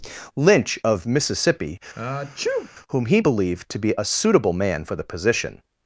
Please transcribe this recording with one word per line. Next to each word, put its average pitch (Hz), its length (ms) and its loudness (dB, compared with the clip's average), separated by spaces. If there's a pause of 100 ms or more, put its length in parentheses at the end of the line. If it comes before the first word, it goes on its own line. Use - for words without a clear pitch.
(340)
Lynch, 151 480 4
of 107 220 0
Mississippi, 101 720 -2 (1120)
whom 123 160 0
he 180 140 4
believed 104 520 2
to - 100 -6
be 110 200 2
a 107 60 -4
suitable 131 500 2
man 90 320 -2
for 92 120 -6
the 78 80 -8
position. 87 600 -2 (240)